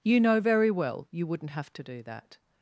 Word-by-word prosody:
"You 240 +2 +4
know 225 -1 +4
very 220 0 +3
well 165 -6 -5
you 170 0 -5
wouldn't 155 -2 -7
have 145 -1 -10
to 145 - -13
do 125 -4 -14
that. 115 -1 -16
170 Hz, 230 wpm, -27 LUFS, 145-220 Hz, -, You